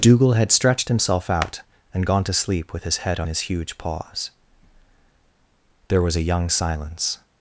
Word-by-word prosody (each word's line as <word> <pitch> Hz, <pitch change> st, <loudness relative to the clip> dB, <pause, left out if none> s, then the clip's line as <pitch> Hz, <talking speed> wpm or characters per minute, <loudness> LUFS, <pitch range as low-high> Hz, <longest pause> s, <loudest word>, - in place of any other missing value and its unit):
Dougal 120 Hz, +2 st, +8 dB
had 110 Hz, -2 st, +2 dB
stretched 130 Hz, 0 st, +5 dB
himself 100 Hz, -7 st, +1 dB
out -, -, -2 dB, 0.3 s
and 95 Hz, 0 st, -2 dB
gone 95 Hz, +1 st, +2 dB
to 95 Hz, -, -4 dB
sleep 90 Hz, -2 st, -1 dB
with 85 Hz, +3 st, -9 dB
his 85 Hz, -, +1 dB
head 90 Hz, -3 st, -4 dB
on 80 Hz, -, -4 dB
his 80 Hz, 0 st, -2 dB
huge 85 Hz, -4 st, -6 dB
paws. -, -, -7 dB, 1.6 s
There 95 Hz, -2 st, +3 dB
was 85 Hz, -1 st, 0 dB
a 85 Hz, -, -1 dB
young 85 Hz, +1 st, -1 dB
silence. 80 Hz, 0 st, -1 dB
90 Hz, 170 wpm, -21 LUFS, 85-100 Hz, 1.6 s, Dougal